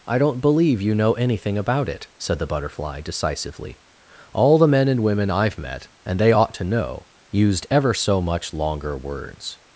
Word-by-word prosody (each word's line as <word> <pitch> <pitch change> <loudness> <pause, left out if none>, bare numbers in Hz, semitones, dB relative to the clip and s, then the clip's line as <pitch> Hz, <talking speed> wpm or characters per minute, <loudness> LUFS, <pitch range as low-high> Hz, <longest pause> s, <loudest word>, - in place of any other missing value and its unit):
I 120 - 0
don't 140 -2 +1
believe 150 -5 +3
you 105 +2 0
know 110 +1 +3
anything 110 -4 -2
about 125 +6 -1
it," - - -8
said - - -3
the - - -4
butterfly, 75 -1 -7
decisively. 75 - -6 0.6
"All 145 +5 +6
the 165 0 +6
men 135 -2 +4
and 130 -4 +1
women 105 -2 +1
I've 100 +2 0
met - - -10
and 90 - -4
they 110 +1 +6
ought 110 0 +3
to - - -7
know 115 +6 -4 0.2
used 100 -3 +1
ever 135 -5 +3
so 100 -2 +1
much 85 0 -4
longer 75 -2 -4
words." 70 +1 -10
105 Hz, 185 wpm, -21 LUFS, 90-125 Hz, 0.6 s, All